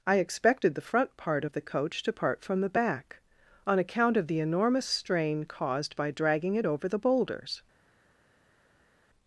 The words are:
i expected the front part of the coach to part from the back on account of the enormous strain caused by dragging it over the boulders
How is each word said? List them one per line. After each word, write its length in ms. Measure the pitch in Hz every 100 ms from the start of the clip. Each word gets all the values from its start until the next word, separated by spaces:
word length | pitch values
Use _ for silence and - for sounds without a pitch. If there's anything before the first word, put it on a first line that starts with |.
| -
i 80 |
expected 580 | 196 170 - 220 262 185
the 140 | 139 -
front 280 | 233 262
part 300 | - - 147
of 80 | 147
the 100 | 156
coach 420 | - 151 156 -
to 100 | -
part 320 | - 151 -
from 160 | - 190
the 80 | 190
back 500 | 233 233 139 - - _ _ _ _
on 140 | - 190
account 360 | 185 233 240
of 120 | 226 160
the 120 | 160
enormous 460 | 156 170 226 262
strain 600 | - - - 175 156 151
caused 500 | 151 - 151 131 151
by 160 | - 147
dragging 420 | 143 156 156 180
it 140 | 214 208
over 240 | 147 185
the 100 | 208
boulders 640 | 247 262 185 - - - _ _ _ _ _ _ _ _ _ _ _ _ _ _ _ _